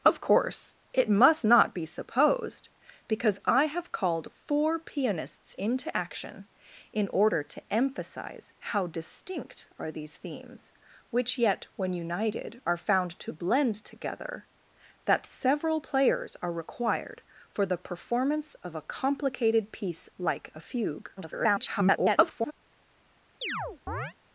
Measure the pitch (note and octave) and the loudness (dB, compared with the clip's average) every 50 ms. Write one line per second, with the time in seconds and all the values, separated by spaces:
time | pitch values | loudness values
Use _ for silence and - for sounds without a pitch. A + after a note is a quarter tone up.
0 | _ - - - - - G#3 - - - - - - - - _ _ _ - - | _ 2 2 2 2 4 4 4 4 0 -4 -4 -6 -6 -8 _ _ _ 0 0
1 | - - G3+ G3 A#3 D4+ D#4 - - G#3+ A#3+ A3+ - - - F#3 D#3+ - - - | 2 4 6 8 8 8 6 6 4 6 6 6 4 2 0 -4 -4 -4 -4 -4
2 | - - - B3 D4+ C4+ - - - - - - - - _ _ _ - - - | -6 -2 2 4 4 4 4 2 -2 -6 -8 -10 -14 -18 _ _ _ -20 -20 -20
3 | _ - A3 A3 - A3 G3 - - - A3 B3+ D4+ D4 D4 F4 E4+ - - - | _ -4 -2 2 2 0 0 2 0 2 4 4 4 2 0 -6 -6 -6 -4 -2
4 | G#3 F3 E3 E3 D#3 - - - _ - D4 D4 D4+ D#4 E4 D#4+ _ - - D4 | 0 0 0 -2 -4 -8 -16 -18 _ 0 0 2 2 2 0 -2 _ -6 -4 -2
5 | C4 A#3 F#3+ D#3+ C3+ - - - _ - - - G3 A3 B3 B3+ - - - - | 0 0 0 0 -4 -6 -8 -12 _ -12 -8 -4 -2 -2 -2 -2 -2 -2 -4 -4
6 | F3 - - - - - - - G3 _ _ _ - - - - - _ - G#3+ | -4 -4 -8 -10 -10 -10 -12 -12 -16 _ _ _ -20 -20 -20 -20 -20 _ -2 -2
7 | G3+ - - F#3 G#3 G#3+ F#3 D#3 D3 _ - - - _ G3 A3+ C4 C4+ C4+ - | -2 0 2 4 4 4 4 0 -2 _ -10 -12 -6 _ 0 0 0 0 0 -4
8 | E3+ - - - - - - - - - _ _ - - - G#3 F#3 E3+ D#3+ E3 | -6 -6 -6 -8 -8 -10 -10 -12 -12 -14 _ _ -10 -4 -2 -2 -2 -2 -4 -4
9 | D#3+ - - - - - F#4+ D#4 - - - - - _ _ - D#3+ D#3+ D#3 D#3+ | -4 -4 -6 -6 -8 -6 -6 -6 -6 -8 -10 -12 -12 _ _ -8 -8 -6 -6 -6
10 | D3+ D3 - - - F3 D#3 - - - - - - - _ _ _ - - - | -6 -6 -8 -8 -8 -8 -8 -8 -10 -12 -12 -10 -10 -12 _ _ _ -20 -20 -20
11 | _ _ - A#3+ B3 - - - A#3 G#3+ F#3 - - - _ - F#3 F#3 F3+ F3 | _ _ -2 0 0 0 0 2 2 2 2 0 -6 -14 _ -4 -2 -2 -2 -2
12 | E3 E3 E3+ F#3 A3 A3 A3 - - - - B3 _ - F3 F3 - - G3 F#3+ | -2 -4 -2 0 0 0 -2 -2 -8 -8 -12 -6 _ -2 -2 0 2 2 2 2
13 | F3+ F3 E3+ _ - - D#3 - F3 F3+ A3 C#4+ D4 A#3+ G3+ - - - - - | 2 0 -6 _ -8 -8 -6 -4 0 2 2 4 4 2 0 -2 -6 -12 -12 -6
14 | - C#3+ - - - - - G3+ - _ _ _ _ _ _ _ - - _ _ | -6 -6 -6 -6 -8 -8 -8 -10 -12 _ _ _ _ _ _ _ -20 -20 _ _
15 | _ - F3+ - - - - - - C4 C#4+ D4 D#4+ D#4+ D#4+ D#4 - - - C4+ | _ 2 2 2 2 -2 -2 0 2 2 2 2 0 0 0 -2 -2 -2 0 2
16 | C#4 B3 E3 - - - - - - F3 E3+ E3+ D#3+ - - - A#3+ A3+ F3+ B2+ | 4 4 2 2 -2 -6 -6 -6 -4 -4 -4 -4 -6 -8 -6 -2 0 0 0 -2
17 | D2+ - - - _ _ - - - _ _ - G3+ E3 F#3 E3 _ - F3+ - | -4 -8 -14 -16 _ _ -20 -20 -20 _ _ -2 0 0 0 -4 _ -8 -10 -10
18 | - - A#3 B3 C4 C#4+ D4+ D#4 D4 - - - - F3 D3+ D#3 - - - - | -4 -2 0 0 2 2 0 0 -2 -6 -10 -8 -8 -8 -8 -8 -8 -8 -6 -2
19 | - C4+ C#4+ C4+ D4 C4+ - - B3 A3 A3 A3+ G#3 A3 - - G#3 F#3 E3 - | 0 0 0 2 0 -2 0 2 2 4 4 4 2 0 -8 -4 -4 -2 -2 -4
20 | - - _ - F3+ E3+ C#3+ C3 - - - - - - - A#3+ A3+ E3 D3 - | -6 -8 _ -2 -2 0 0 -2 -6 -14 -16 -16 -14 -6 -4 -2 -2 -2 -2 -6
21 | - - - - F3 D#3+ - - D#3 G#3+ G3+ G3+ - - - - F#3 F#3+ - - | -10 -14 -12 -12 -10 -8 -4 0 2 2 2 2 -2 -4 0 2 4 4 4 4
22 | F3 G#3 G3+ - E4 - - - A3+ C#4+ - _ _ _ _ _ _ _ _ _ | 4 4 6 6 4 4 2 -6 -6 -6 -6 _ _ _ _ _ _ _ _ _
23 | _ _ _ _ _ _ _ _ - C6+ - C6 G#5 C5+ F#4 - _ - A#4 - | _ _ _ _ _ _ _ _ -8 -8 -6 -6 -6 -8 -10 -12 _ -8 -6 -6
24 | - - - _ _ _ | -8 -8 -12 _ _ _